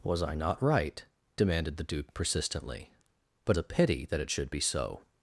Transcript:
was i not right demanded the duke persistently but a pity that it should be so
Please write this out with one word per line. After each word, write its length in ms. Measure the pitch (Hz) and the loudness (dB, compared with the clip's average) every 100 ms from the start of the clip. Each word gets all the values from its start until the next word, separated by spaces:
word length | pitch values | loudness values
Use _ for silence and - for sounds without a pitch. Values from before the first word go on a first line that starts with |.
was 200 | 87 87 | 0 0
i 120 | 78 | 0
not 260 | 78 80 - | 0 0 2
right 420 | 135 139 76 - - _ _ | 2 2 0 -6 -20 _ _
demanded 420 | - 98 82 73 71 | 2 4 4 0 -6
the 60 | |
duke 300 | 80 73 - | -4 -4 -6
persistently 800 | - 87 - - - - 60 - _ _ _ _ _ | -4 -2 0 -2 -6 -8 -12 -14 _ _ _ _ _
but 140 | - 85 | 2 2
a 60 | |
pity 420 | - - 165 71 - | 2 4 4 4 0
that 140 | 78 | -4
it 100 | 69 | -2
should 200 | - 67 | -4 -4
be 100 | 73 | -2
so 420 | - - 55 - _ _ | -2 -2 -4 -8 _ _